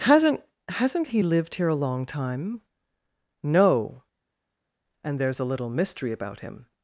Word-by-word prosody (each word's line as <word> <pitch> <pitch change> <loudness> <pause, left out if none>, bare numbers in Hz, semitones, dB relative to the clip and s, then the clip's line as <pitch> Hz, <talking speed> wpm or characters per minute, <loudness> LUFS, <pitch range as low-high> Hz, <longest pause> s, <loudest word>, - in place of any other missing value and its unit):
Hasn't 300 +3 +6 0.3
hasn't 265 +7 0
he 220 - +4
lived 165 -3 +1
here 175 -2 +1
a 160 - +3
long 130 -3 -2
time?" 145 - -5 0.8
"No, 145 - +4 1.0
and 145 -2 -4
there's 130 0 0
a 130 - -1
little 125 -2 -3
mystery 155 -2 -2
about 100 -2 -8
him. 120 - -14
145 Hz, 140 wpm, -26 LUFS, 130-195 Hz, 1.0 s, Hasn't